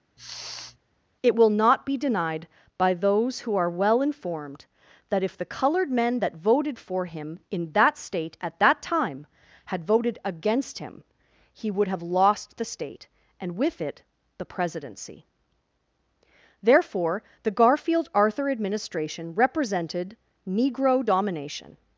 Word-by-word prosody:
It 240 -3 +4
will 230 -1 +7
not 220 +5 +4
be 275 0 -2
denied 170 - -2 0.3
by 185 0 +4
those 205 +8 +1
who 220 -4 -3
are 175 -2 +2
well 205 +7 +3
informed 170 - -5 0.4
that 200 -2 0
if 190 - -4
the 180 - -5
colored 305 - 0
men 240 0 +1
that - - -2
voted 235 - +1
for 185 -1 -4
him 160 -1 -10
in 170 -5 -5
that 235 +8 +5
State 160 -1 -6
at 170 -2 -7
that 290 +1 +6
time 255 - -2 0.4
had 180 -4 -6
voted 230 +1 +2
against 210 +8 -2
him, - - -13 0.5
he 220 - -6
would 205 0 0
have 185 -2 -4
lost 190 +4 +2
the 230 - -4
State 230 - -10 0.3
and, 180 -2 -7
with 310 +7 -1
it, - - -6 0.4
the - - -8
Presidency. 165 -5 -7 1.4
Therefore, 210 - +4 0.2
the 220 - 0
Garfield 295 - +4
Arthur 215 +7 +3
administration 180 - -4
represented 200 - 0 0.3
"Negro 260 +4 +2
Domination." 185 -8 -2
205 Hz, 135 wpm, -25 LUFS, 175-250 Hz, 1.4 s, will